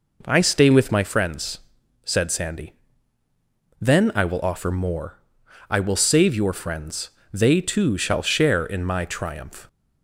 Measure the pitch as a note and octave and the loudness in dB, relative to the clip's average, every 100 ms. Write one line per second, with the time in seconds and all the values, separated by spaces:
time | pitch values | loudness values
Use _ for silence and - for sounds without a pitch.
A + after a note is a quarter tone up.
0 | _ _ - A#2 F3+ - C#3 C3 - G#2+ | _ _ 0 2 2 6 8 8 6 0
1 | G2 A2 F2+ D#2 - - _ _ _ _ | 0 -2 -2 -6 -10 -12 _ _ _ _
2 | - G2 E2+ - E2 D#2+ D#2+ _ _ _ | -4 -2 -2 -4 -6 -8 -12 _ _ _
3 | _ _ _ _ _ _ _ _ A2+ D#3 | _ _ _ _ _ _ _ _ 2 4
4 | A3 G#2+ F2 F2+ F#2 F2 F2+ F2+ F2+ E2 | 4 0 0 0 -4 -4 -4 -2 -4 -4
5 | D#2+ _ _ _ _ - - G2+ G2 F#2+ | -8 _ _ _ _ -20 -4 -2 -2 0
6 | - D3+ F#3+ A2 G2 - E2+ D#2+ D#2 - | 2 4 4 2 -2 -2 -8 -8 -8 -12
7 | - _ _ F#2+ A#2 F3 F3+ - F3+ F#2 | -12 _ _ 0 2 2 0 0 0 -2
8 | - - - - D#3 F2+ D#2+ F#2+ F2+ F#2 | -2 -2 -2 0 2 2 -2 -4 -4 -4
9 | F2 - E2+ D2+ - - - _ _ _ | -4 -6 -8 -8 -14 -18 -20 _ _ _